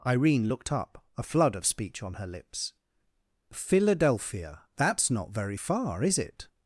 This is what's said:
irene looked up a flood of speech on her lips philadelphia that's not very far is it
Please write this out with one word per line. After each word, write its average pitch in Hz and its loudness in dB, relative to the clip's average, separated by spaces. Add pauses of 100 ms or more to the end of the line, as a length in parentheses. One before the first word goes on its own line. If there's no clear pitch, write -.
irene 127 4
looked 123 -2
up - -4 (140)
a 131 -6
flood 151 2
of 92 -4
speech - -4
on 95 -8
her 104 -8
lips - -10 (800)
philadelphia 156 2 (140)
that's 165 0
not 104 0
very 101 -4
far 143 -2
is 180 2
it - -8 (160)